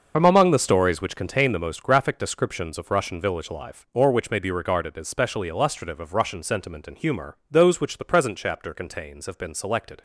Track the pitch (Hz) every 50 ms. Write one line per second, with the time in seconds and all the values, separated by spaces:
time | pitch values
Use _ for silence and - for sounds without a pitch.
0 | _ _ - 156 165 180 185 196 185 180 156 123 - - 101 92 92 90 85 -
1 | 95 87 - - 98 87 - 131 139 131 107 85 85 82 78 - - - 131 135
2 | - - - _ 101 - - - 120 104 - - 87 80 78 - 82 - 101 101
3 | - - 92 85 101 101 90 82 78 - 85 76 65 - - - _ _ _ 120
4 | 135 139 123 117 - - 117 104 92 92 90 90 82 - 92 87 80 80 - 82
5 | 80 - - - 127 - - 110 95 82 80 98 139 143 - - - 85 78 76
6 | 82 78 85 107 113 - - 85 78 - 113 98 - 95 82 76 - - - -
7 | - 160 135 80 71 73 - _ _ _ 139 156 175 180 175 - 147 - - -
8 | - - - 233 214 113 95 - - 98 82 - - 82 78 - 92 85 - -
9 | 78 73 71 73 - 98 92 _ 92 82 - - - 98 113 110 - - - -